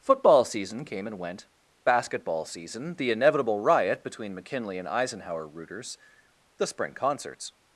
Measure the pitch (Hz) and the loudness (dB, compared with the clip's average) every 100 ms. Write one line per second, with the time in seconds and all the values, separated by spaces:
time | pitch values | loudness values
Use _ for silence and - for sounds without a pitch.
0 | - 262 214 147 117 110 98 110 - 101 | 4 6 8 8 6 -2 -6 -8 -8 -8
1 | 107 101 87 95 - _ _ _ - 120 | -8 -8 -8 -10 -16 _ _ _ 2 2
2 | 120 127 - 80 78 - 82 110 160 170 | 0 -6 -2 -4 -4 -10 -12 -10 -10 -2
3 | 127 110 139 147 117 104 120 160 95 120 | 0 4 4 4 0 2 4 4 4 -2
4 | 127 - 107 92 - 135 107 92 90 110 | -6 -10 -10 -10 -8 -6 -6 -6 -4 -2
5 | 127 107 90 82 78 80 80 101 127 - | -2 -6 -8 -8 -8 -14 -12 -12 -12 -16
6 | - _ _ _ _ _ 196 - 80 - | -20 _ _ _ _ _ -6 -4 -6 -2
7 | 131 143 - - - _ _ | -2 -2 -8 -12 -16 _ _